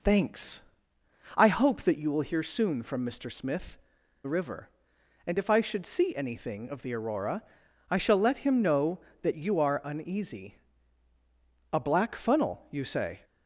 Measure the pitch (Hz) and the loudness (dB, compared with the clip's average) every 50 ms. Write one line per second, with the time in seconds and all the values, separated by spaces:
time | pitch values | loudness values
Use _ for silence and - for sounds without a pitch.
0 | _ 202 208 202 160 - - - - - - - - _ _ _ _ _ _ _ | _ 6 6 6 4 2 -4 -10 -12 -12 -12 -14 -18 _ _ _ _ _ _ _
1 | _ _ _ _ _ - - - 214 220 165 165 247 294 - - - 190 151 147 | _ _ _ _ _ -6 4 6 6 6 6 6 4 4 2 2 2 0 0 2
2 | 151 151 143 151 139 - 170 160 151 - - - 226 196 151 120 113 - 143 127 | 0 0 0 0 0 0 -2 -2 -2 -2 0 0 0 0 0 -2 -4 -4 -4 -4
3 | 123 120 117 - - 120 - - - 131 143 180 - - - - _ _ _ _ | -4 -4 -6 -8 -10 -10 -10 -8 -6 -6 -6 -6 -6 -12 -16 -18 _ _ _ _
4 | _ _ _ _ - 135 151 180 175 127 92 - 104 _ _ _ _ _ _ _ | _ _ _ _ -6 -4 -2 -2 -2 -4 -10 -10 -12 _ _ _ _ _ _ _
5 | _ _ _ _ _ - 175 196 190 - 214 220 220 - - 202 175 - - - | _ _ _ _ _ -2 -2 -2 2 4 4 4 4 0 -4 -4 -4 -4 0 0
6 | 349 381 - - 139 127 117 104 - 123 104 101 113 127 143 123 - 127 120 113 | 0 0 0 -4 -4 -4 -6 -6 -6 -8 -8 -6 -8 -10 -10 -8 -6 -6 -4 -4
7 | 110 113 107 98 98 110 156 220 - _ _ _ _ _ _ _ _ _ 175 190 | -4 -4 -4 -2 -2 -2 -4 -4 -6 _ _ _ _ _ _ _ _ _ -2 0
8 | - - 214 190 208 247 277 - - 277 262 247 220 175 147 139 143 160 185 - | 4 4 4 4 4 2 0 2 0 2 2 4 4 4 4 4 2 0 -2 -6
9 | - - _ _ - 170 - 156 143 202 208 165 147 143 143 - - 143 147 156 | -12 -20 _ _ -2 -2 -2 -2 -2 -2 2 2 2 2 0 -2 -4 -6 -8 -6
10 | - - 185 208 196 - - 98 95 101 - _ _ _ _ _ _ _ _ _ | -6 -4 -4 -4 -4 -6 -8 -12 -14 -16 -18 _ _ _ _ _ _ _ _ _
11 | _ _ _ _ _ _ _ _ _ _ _ _ _ _ - 151 120 143 147 175 | _ _ _ _ _ _ _ _ _ _ _ _ _ _ -4 -2 0 2 2 2
12 | 220 233 - - - 226 262 311 226 107 90 - - - - 143 131 - - 139 | 2 0 -4 -4 2 4 4 4 4 0 -2 -10 -14 -8 -6 -6 -6 -2 -2 -2
13 | 104 85 85 - _ _ _ _ _ | -2 -2 -6 -10 _ _ _ _ _